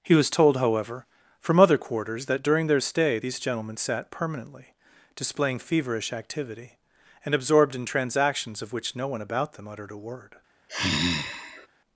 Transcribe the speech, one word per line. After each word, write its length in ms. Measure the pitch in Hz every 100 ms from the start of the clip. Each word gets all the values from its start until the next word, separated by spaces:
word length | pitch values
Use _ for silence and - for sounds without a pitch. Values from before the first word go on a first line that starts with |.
He 120 | -
was 140 | 165 139
told, 280 | - 151 131
however, 480 | 123 110 107 123 - _ _ _
from 200 | - 170
other 180 | 185 147
quarters 480 | - 113 104 113
that 180 | 139 135
during 240 | 143 156 160
their 140 | 143
stay 380 | - - 160 113
these 220 | 123 123
gentlemen 380 | 135 120 110 110
sat 340 | - 117 -
permanently, 640 | - 165 147 143 135 - _ _ _ _
displaying 440 | - 131 - 139 123
feverish 540 | - 165 127 113 -
activity, 680 | 117 - 156 127 110 123 _ _ _ _ _
and 100 | 147
absorbed 400 | 143 127 151 143
in 100 | 127
transactions 800 | 123 143 127 139 143 135 - 104
of 100 | 104
which 220 | 117 -
no 120 | 123 135
one 140 | 117
about 340 | 104 117 147
them 120 | - 104
uttered 240 | 104 101
a 60 | 104
word. 400 | 110 127 107 - _ _ _ - 92 76 87 80 69 - - - - _ _